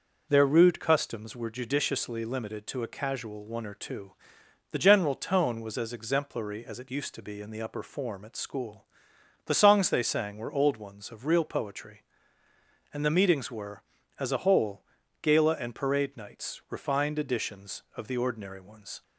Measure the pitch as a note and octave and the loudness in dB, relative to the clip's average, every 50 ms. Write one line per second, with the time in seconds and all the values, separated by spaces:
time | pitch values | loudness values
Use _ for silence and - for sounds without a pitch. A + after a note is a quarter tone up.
0 | _ _ _ _ _ _ D3 C#3 C#3+ C3+ C#3+ E3 F3 F3+ E3+ - - - D#3+ D3 | _ _ _ _ _ _ 4 6 6 8 8 8 8 8 6 4 4 4 4 4
1 | - - - G#2 G#2+ A2+ - B2 A#2 A2+ A2 B2 B2 A2 C3+ D3 C#3+ - C#3 A#2+ | 4 -6 -8 -10 -8 -10 -8 -6 -6 -6 -4 -6 -4 0 0 0 0 0 -2 -4
2 | - - A#2+ A2+ A2+ A2+ B2+ B2+ A#2 G#2 G#2+ G#2+ G#2 - - B2+ A#2 A2+ - - | -4 -6 -6 -6 -4 -4 -4 -4 -4 -4 -8 -8 -10 -6 -4 -4 -6 -6 -4 -6
3 | D3 C#3 C3+ B2 A2+ A2 G#2 G#2 G#2 G#2+ A#2 A#2 A2+ G#2 G2+ _ - - C#3 A2 | -4 -4 -4 -4 -6 -10 -10 -10 -10 -8 -8 -6 -6 -8 -10 _ -10 -8 -8 -8
4 | G2 G2 _ _ - - - - _ _ _ _ _ _ - C3+ B2+ F#3+ G#3 G3+ | -8 -12 _ _ -20 -20 -20 -20 _ _ _ _ _ _ -6 2 6 6 6 6
5 | F3+ D3+ C3 - - - F#3+ F#3+ E3 B2+ A#2 A2+ A2+ A2 G#2+ C3 A#2 A2 A#2+ G#2+ | 4 0 -2 -4 -4 -2 0 2 2 0 -2 -4 -6 -6 -4 -4 -6 -6 -8 -10
6 | G#2+ G#2+ C3+ C#3 C#3+ _ - B2 G#2+ G#2 G#2 A2 - - G#2+ A2+ C3 - B2 C#3+ | -4 -2 -2 -2 -2 _ -6 -6 -4 -4 -6 -8 -8 -10 -10 -10 -8 -6 -6 -6
7 | C#3 - - - G2+ G#2 G#2 G2+ G#2 G#2+ A2 G#2+ A2+ - - A2+ G2 - - D3+ | -6 -6 -10 -12 -10 -10 -10 -10 -10 -8 -6 -6 -6 -6 -6 -8 -10 -8 -8 -6
8 | C3+ A#2+ G2+ F#2+ G2+ A2 _ - - - - C3+ B2 A2 G2+ G2+ _ _ _ _ | -6 -6 -6 -8 -10 -14 _ -10 -10 -6 -6 -6 -6 -6 -10 -16 _ _ _ _
9 | _ _ _ _ _ _ _ _ _ - D3 - - G3+ G#3 G#3 F3+ - - B2+ | _ _ _ _ _ _ _ _ _ -2 4 8 8 8 8 8 4 2 0 0
10 | A#2+ - - C3 G#2+ G2+ G2+ G#2+ A2 C#3 - C#3 C#3+ D3 C3 A2 G#2 G2+ G2+ G2+ | 0 0 -2 -2 -4 -4 -6 -6 -8 -4 0 4 4 4 2 0 -12 -14 -14 -16
11 | G2+ - A#2+ G#2+ A#2+ D3 E3 E3+ D#3 - - C#3+ A2+ G2+ - - - G#2+ G#2+ - | -16 -16 -14 -8 0 2 2 2 2 0 -2 -4 -4 -4 -8 -12 -14 -16 -20 -20
12 | _ _ _ _ _ _ _ _ _ _ _ _ _ _ _ _ _ _ - D3 | _ _ _ _ _ _ _ _ _ _ _ _ _ _ _ _ _ _ -6 0
13 | D3 D3+ D3+ F3 G3+ F3+ E3 C#3 B2+ - B2 A2 G2+ G#2 G#2 - _ _ _ _ | 0 2 4 4 6 4 4 2 0 -6 -8 -8 -8 -8 -10 -12 _ _ _ _
14 | _ _ _ - C#3 A#2+ C3+ A#2+ - F#3+ G3 D#3 A2+ G#2 G2+ - _ _ _ _ | _ _ _ -6 -2 -2 -2 2 4 4 4 6 4 0 -4 -10 _ _ _ _
15 | _ _ _ _ - D#3 D3+ D#3 D#3 D#3 D#3+ - B2+ A#2+ A#2 - C#3 C3+ C#3 C#3+ | _ _ _ _ 2 4 4 6 4 4 2 0 -4 -8 -6 -4 -2 0 0 0
16 | C#3+ C3+ _ A#2+ G#2 G#2 - _ - - - - _ _ B2 A2 - - C#3 C#3 | 0 -2 _ -12 -14 -14 -14 _ -12 -12 -12 -14 _ _ -10 -6 -2 -2 0 0
17 | C#3+ D3+ D3+ D3+ D3 B2 B2+ A2 - - G#2 F#2+ G2 G2+ - - _ _ _ - | 0 0 -2 -4 -2 0 -2 -2 -2 -6 -8 -12 -14 -14 -14 -14 _ _ _ -12
18 | A2 G#2+ B2+ B2 B2 B2+ A#2 A2 G2+ G2 G2 F#2+ F#2 F#2+ A2 G#2+ G2+ - - - | -8 -4 -2 -2 -2 -2 -2 -6 -10 -10 -12 -14 -14 -18 -20 -18 -16 -16 -16 -16
19 | _ _ _ | _ _ _